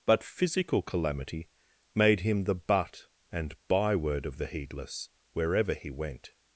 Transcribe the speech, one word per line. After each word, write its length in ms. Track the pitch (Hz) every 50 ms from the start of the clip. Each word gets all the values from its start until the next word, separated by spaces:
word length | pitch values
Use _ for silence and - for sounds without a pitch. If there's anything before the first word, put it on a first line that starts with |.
| _
But 180 | - 113 110 -
physical 580 | - - - 185 170 - 190 180 - - 123
calamity 680 | - - - 87 80 76 71 69 67 - - 80 78 _ _ _ _ _ _ _ _ _ _
made 280 | 107 107 107 107 90
him 220 | 90 110 107 101 92
the 120 | 101 95
butt 520 | 90 - - 104 95 85 - - - - _ _ _ _ _
and 240 | - 85 80 76 - _ _
byword 580 | _ 92 95 107 107 107 90 76 76 71 71 67
of 120 | 76 65
the 100 | - 73
heedless 640 | - 76 76 71 - 71 69 65 - - - - - _ _ _ _ _
wherever 400 | 85 82 82 90 107 110 92 76
he 160 | - - 76
went. 420 | 67 69 78 73 65 - - - _ _ _ _ _